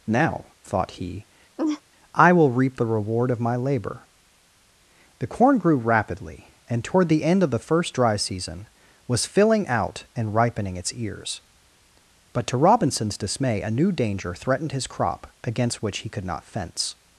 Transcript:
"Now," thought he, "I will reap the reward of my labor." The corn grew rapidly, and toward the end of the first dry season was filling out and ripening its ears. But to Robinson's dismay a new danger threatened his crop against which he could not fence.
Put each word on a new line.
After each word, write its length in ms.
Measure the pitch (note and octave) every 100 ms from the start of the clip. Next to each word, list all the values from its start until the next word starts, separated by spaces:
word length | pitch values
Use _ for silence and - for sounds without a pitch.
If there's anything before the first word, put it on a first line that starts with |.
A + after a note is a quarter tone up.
| -
"Now," 380 | A2+ D3+ - - _
thought 280 | - G2 -
he, 360 | - F2+ G2 - _ _ - D#4+ D4 _ _ _
"I 180 | - E3
will 200 | F3+ D3
reap 260 | A#2+ C3 C3
the 80 |
reward 460 | A#2 A2 G#2 A2+ B2+
of 100 | A#2
my 160 | A#2 B2
labor." 480 | C3+ C3+ F#2+ A#1+ - _ _ _ _ _ _ _ _ _ _ _
The 80 | C3
corn 300 | - B3+ C4+
grew 200 | F3+ C#3+
rapidly, 760 | A2+ A2+ G2+ E2+ D#2+ D2+ - _ _
and 160 | A#2+
toward 240 | - F#3 E3+
the 160 | D#3
end 180 | D3+ F#3+
of 80 | E3
the 80 | A#2
first 360 | - D#3+ E3+
dry 220 | - A#2+ G#2
season 500 | - F#2 F2+ F2 G#2+ _ _ _ -
was 180 | A#2+
filling 420 | - - G#3+ A3 F3+
out 380 | A#2 F2+ - -
and 200 | - A2
ripening 420 | G#2+ A#2+ A#2 G2+ F2+
its 160 | -
ears. 480 | A#2+ G#2+ E2+ E2+ - _ _ _ _ _ _ _ _ _
But 140 | A#2+ A2+
to 100 | B2
Robinson's 600 | E3 A#3 D3+ - A2 -
dismay 440 | G#2 - C3+ -
a 100 | -
new 220 | A2+ G3
danger 420 | E3 A2+ F#2+ F2+
threatened 380 | F2 - C3+ D#3
his 140 | C3+ -
crop 400 | - G2+ - - _
against 360 | - A2 A#2+ -
which 180 | G#2+ -
he 100 | -
could 160 | -
not 200 | F2+ D#2
fence. 520 | - A2 E2+ - - - _